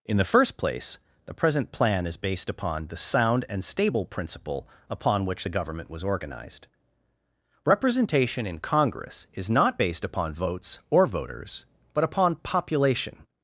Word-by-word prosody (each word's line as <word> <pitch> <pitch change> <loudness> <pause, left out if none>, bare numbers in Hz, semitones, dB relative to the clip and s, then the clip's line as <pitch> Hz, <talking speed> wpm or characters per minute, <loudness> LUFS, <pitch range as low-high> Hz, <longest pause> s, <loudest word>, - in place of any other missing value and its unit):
In 105 - 0
the 95 - +5
first 240 - +4
place, - - 0 0.3
the - - -12
present 150 -5 +1
plan 100 -7 +1
is 85 - -4
based 95 -1 -1
upon 80 -2 -5
the - - -10
sound 120 +2 +4
and 100 -5 -5
stable 200 - +2
principle - - -6 0.2
upon 100 -2 0
which 95 0 -2
the - - -2
Government 80 -4 -5
was 80 +3 -10
organized. 80 -9 -6 1.0
Representation 195 - +3
in 85 -4 -7
Congress 150 - -1
is 95 +3 -4
not 115 - +4
based 85 -2 0
upon 80 -2 -3
votes 90 +3 -3
or - - +6
voters, - - -8 0.3
but 150 - +1
upon 175 +1 +2
population. 145 -9 0
105 Hz, 150 wpm, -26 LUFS, -, 1.0 s, or